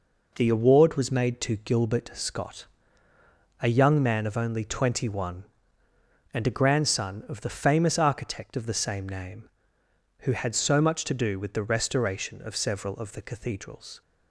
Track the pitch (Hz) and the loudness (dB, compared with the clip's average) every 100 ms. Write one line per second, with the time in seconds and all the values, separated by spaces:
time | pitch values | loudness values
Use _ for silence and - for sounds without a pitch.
0 | _ _ _ - 117 113 120 139 160 143 | _ _ _ 0 2 4 8 8 8 4
1 | 123 127 123 123 - 107 - 117 117 120 | 0 0 0 -2 -4 -4 0 0 2 -2
2 | - - - - 90 - - _ _ _ | -4 -10 -8 -6 -8 -12 -20 _ _ _
3 | _ _ _ _ _ _ 120 117 135 151 | _ _ _ _ _ _ 2 6 6 6
4 | 127 110 107 117 117 110 107 - 127 - | 4 2 0 -2 -2 -4 -6 -2 0 0
5 | 120 101 90 87 - _ _ _ _ _ | -4 -4 -6 -8 -16 _ _ _ _ _
6 | _ _ _ 127 113 - 135 147 147 - | _ _ _ -2 -2 2 2 4 2 -2
7 | 98 98 - - - - 143 156 170 - | -4 -8 -12 -10 -10 0 2 4 2 2
8 | 151 135 - - - 127 113 104 - 98 | 2 0 -8 -12 -8 -8 -4 -4 -4 -6
9 | 95 95 92 101 - _ _ _ _ _ | -6 -8 -10 -14 -20 _ _ _ _ _
10 | _ _ - 120 123 - - 147 160 160 | _ _ -4 -2 -2 -2 2 2 2 0
11 | - 127 113 98 101 113 104 113 - 135 | -6 -2 -2 -2 -4 -6 -2 -2 0 0
12 | 107 95 - 98 101 - - 98 101 98 | -2 -4 -8 -10 -10 -4 -4 -4 -6 -8
13 | 110 - - 117 123 98 - - - - | -10 -12 -12 -8 -6 -8 -10 -16 -18 -20
14 | _ _ _ | _ _ _